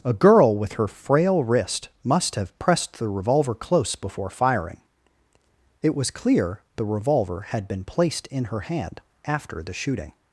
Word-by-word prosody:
A 125 Hz, -2 st, +1 dB
girl 190 Hz, -, +8 dB
with 105 Hz, 0 st, -5 dB
her 110 Hz, -2 st, -1 dB
frail 160 Hz, -, +2 dB
wrist 120 Hz, +1 st, 0 dB
must -, -, +2 dB
have 100 Hz, -2 st, -6 dB
pressed 175 Hz, -2 st, +1 dB
the 115 Hz, -, -4 dB
revolver 120 Hz, +7 st, +1 dB
close 165 Hz, +6 st, 0 dB
before 95 Hz, -1 st, -8 dB
firing. 125 Hz, +5 st, 0 dB, 1.0 s
It 155 Hz, 0 st, +3 dB
was 135 Hz, -4 st, -1 dB
clear 120 Hz, -, 0 dB, 0.2 s
the 115 Hz, -, -3 dB
revolver 105 Hz, -, 0 dB
had 105 Hz, -1 st, -6 dB
been 95 Hz, -1 st, -7 dB
placed 165 Hz, -, -1 dB
in 130 Hz, -2 st, -4 dB
her 110 Hz, -1 st, -6 dB
hand 165 Hz, -1 st, -7 dB, 0.2 s
after 150 Hz, -, -5 dB
the 90 Hz, +3 st, -11 dB
shooting. 130 Hz, +7 st, -5 dB
120 Hz, 165 wpm, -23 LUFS, 100-150 Hz, 1.0 s, girl